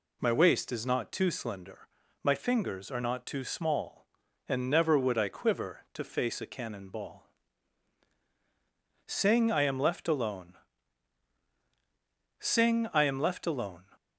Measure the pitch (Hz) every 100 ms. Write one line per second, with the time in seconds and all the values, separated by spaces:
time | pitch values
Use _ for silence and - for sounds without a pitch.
0 | _ _ 123 120 175 127 - 117 120 127
1 | 104 - 185 - 120 95 90 98 - _
2 | _ _ 143 139 - 247 131 95 98 127
3 | 123 123 - 139 127 - 160 139 87 -
4 | _ _ _ _ - 127 127 151 160 147
5 | 127 113 101 - 233 147 95 - _ -
6 | 139 - 120 - 113 - 113 104 95 110
7 | 92 82 _ _ _ _ _ _ _ _
8 | _ _ _ _ _ _ _ _ _ _
9 | - - 196 233 226 165 143 135 147 180
10 | - 147 110 95 87 90 _ _ _ _
11 | _ _ _ _ _ _ _ _ _ _
12 | _ _ _ _ - - 233 233 226 156
13 | 147 135 156 185 175 139 101 87 92 _
14 | _